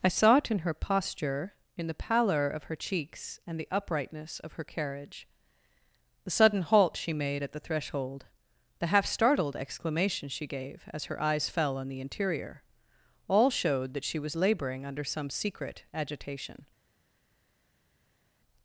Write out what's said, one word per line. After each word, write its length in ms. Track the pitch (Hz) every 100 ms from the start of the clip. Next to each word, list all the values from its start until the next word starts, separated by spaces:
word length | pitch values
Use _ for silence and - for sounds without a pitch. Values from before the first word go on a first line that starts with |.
I 40 | 185
saw 300 | - 220 269
it 120 | -
in 100 | 214
her 140 | 170
posture, 800 | - - 196 - - 143 139 185 _ _ -
in 80 |
the 80 | 165
pallor 560 | 165 - 233 226 151 143
of 160 | 156
her 100 | -
cheeks 640 | 156 - 180 147 - - -
and 140 | - 165
the 80 | 160
uprightness 680 | 202 - 156 - 156 156 -
of 140 | 165
her 100 | -
carriage. 640 | 151 - 147 139 143 - - _ _ _ _ _ _ _ _ _
The 80 | -
sudden 320 | - 220 202
halt 340 | 165 214 180 -
she 160 | -
made 300 | 151 143 143
at 80 | 139
the 80 | 151
threshold, 680 | - 156 - 143 131 139 - _ _ _ _ _
the 80 | 165
half 180 | 202
startled 500 | - - 226 277 147
exclamation 720 | 131 135 - 165 156 196 - 143
she 200 | - 151
gave 360 | 135 135 - -
as 140 | 151
her 160 | - -
eyes 280 | 151 151 -
fell 280 | - 147 135
on 100 | 135
the 140 | 135
interior, 640 | 135 - 196 156 87 - _ _ _ _ _ _ -
all 240 | 196 262
showed 420 | - 160 135 131
that 100 | 135
she 140 | - 156
was 180 | 147
laboring 500 | 165 190 208 135 131
under 180 | 139 143
some 260 | 143 156 143
secret 540 | - 208 - 135 - -
agitation. 720 | 160 156 143 - 139 - - 147 _ _ _ _ _ _ _ _ _ _ _ _ _ _ _ _ _ _ _